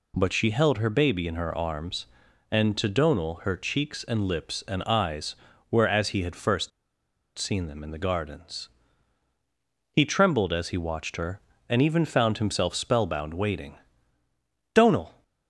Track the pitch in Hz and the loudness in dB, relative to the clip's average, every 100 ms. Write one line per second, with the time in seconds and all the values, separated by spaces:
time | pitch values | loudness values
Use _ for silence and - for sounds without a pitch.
0 | _ - 92 - 113 110 156 120 113 107 | _ 0 0 2 0 2 2 2 0 2
1 | 147 90 85 78 85 80 82 76 82 - | 2 0 -4 -4 -4 -2 -4 -4 -6 -10
2 | - _ _ _ _ 110 107 104 107 98 | -14 _ _ _ _ 2 2 0 0 2
3 | 160 117 80 87 101 90 - 139 147 - | 2 2 -2 -4 -4 -4 -4 -4 -4 -8
4 | - 113 95 82 - - - 95 - 113 | -4 -2 0 -2 -4 -10 -6 -6 0 0
5 | 87 76 - - - _ _ 117 107 104 | 0 -4 -10 -14 -20 _ _ 2 4 2
6 | 104 101 87 - - 95 - _ _ _ | 0 -2 -4 -4 -2 0 -4 _ _ _
7 | _ _ _ - - 101 82 73 76 80 | _ _ _ -12 -4 -4 -4 -8 -10 -4
8 | 92 87 76 73 - - - _ _ _ | -2 -2 -4 -12 -14 -16 -16 _ _ _
9 | _ _ _ _ _ _ _ _ _ - | _ _ _ _ _ _ _ _ _ 0
10 | 139 - 196 131 92 85 85 92 82 80 | 2 4 4 4 0 -2 -2 -4 -4 -6
11 | - - 85 98 _ _ _ 120 156 160 | -8 -6 -6 -8 _ _ _ 2 2 2
12 | 160 135 113 104 104 - 90 - - 120 | 2 4 4 2 0 0 0 -2 0 0
13 | 95 76 76 85 104 87 71 71 _ _ | 2 -4 -6 -2 -2 -2 -8 -18 _ _
14 | _ _ _ _ _ _ _ - 233 127 | _ _ _ _ _ _ _ 6 6 4
15 | 78 - _ _ | -2 -16 _ _